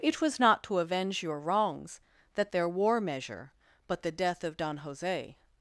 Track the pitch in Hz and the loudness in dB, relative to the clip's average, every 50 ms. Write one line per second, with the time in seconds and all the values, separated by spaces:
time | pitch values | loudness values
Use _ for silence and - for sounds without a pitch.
0 | - 311 311 - 320 302 262 - 247 226 208 - - - 208 180 165 165 180 185 | 2 2 2 2 0 0 2 4 6 6 6 4 2 0 0 0 2 2 0 0
1 | 190 190 190 - 185 160 151 147 147 160 190 214 214 190 143 139 147 165 - - | 0 0 -2 -4 -4 -4 -4 -2 -2 2 2 2 2 2 -2 -6 -10 -14 -16 -18
2 | _ _ _ _ _ _ _ - 208 202 - 180 170 170 175 185 196 220 233 233 | _ _ _ _ _ _ _ -2 -2 0 2 0 0 0 0 2 2 2 2 2
3 | 208 170 143 131 131 - 110 85 123 135 _ _ _ _ _ _ _ - 185 - | 0 -2 -4 -4 -6 -8 -10 -12 -12 -16 _ _ _ _ _ _ _ -4 -4 -2
4 | - 170 160 170 185 180 175 - - 165 156 - 165 156 147 143 147 151 139 - | -2 -4 0 2 0 0 0 0 -6 -6 -4 -2 -4 -4 -4 -6 -8 -10 -10 -4
5 | 170 185 185 151 117 104 - _ _ _ _ _ | -4 -2 -2 -2 -4 -8 -16 _ _ _ _ _